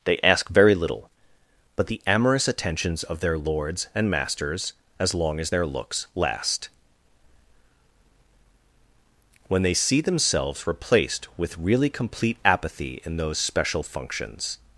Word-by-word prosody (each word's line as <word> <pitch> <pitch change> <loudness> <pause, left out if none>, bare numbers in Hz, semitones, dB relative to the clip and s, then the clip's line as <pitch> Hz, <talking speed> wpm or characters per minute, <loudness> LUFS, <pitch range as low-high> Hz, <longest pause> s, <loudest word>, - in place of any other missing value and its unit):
They - - +2
ask - - +6
very 105 +1 +8
little 85 - -5 0.7
but - - 0
the 110 0 -6
amorous 125 +8 +4
attentions 85 -7 -2
of 80 -1 -8
their 80 -1 0
lords 75 +2 -3
and 110 0 +1
masters, 70 -8 -2 0.3
as 95 0 +1
long 80 -2 -2
as 80 0 -3
their 90 0 0
looks 70 -4 -5
last; - - -1 2.8
when 95 0 +2
they 90 -1 +2
see 135 - +4
themselves 150 - +1
replaced - - +1
with 85 -1 -5
really 120 - +2
complete 115 -2 -3
apathy 65 -2 +1
in 80 0 -7
those 80 -1 -3
special - - 0
functions. - - -7
90 Hz, 130 wpm, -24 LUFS, 80-110 Hz, 2.8 s, very